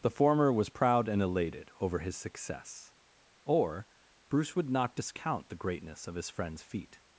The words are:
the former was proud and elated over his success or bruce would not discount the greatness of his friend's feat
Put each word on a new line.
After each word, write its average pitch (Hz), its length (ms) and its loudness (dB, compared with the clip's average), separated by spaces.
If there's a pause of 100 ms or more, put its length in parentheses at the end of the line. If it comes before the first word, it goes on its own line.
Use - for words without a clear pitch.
the 123 80 2
former 147 420 4
was 107 180 2
proud 120 400 4
and 101 140 2
elated 85 580 0
over 87 200 0
his 90 160 -6
success - 760 -12 (500)
or 104 440 0 (420)
bruce 147 260 0
would 160 140 0
not 127 260 0
discount - 540 -6
the 92 60 -10
greatness 85 520 -6
of 87 80 -8
his 87 140 -6
friend's 80 320 -6
feat - 400 -10 (160)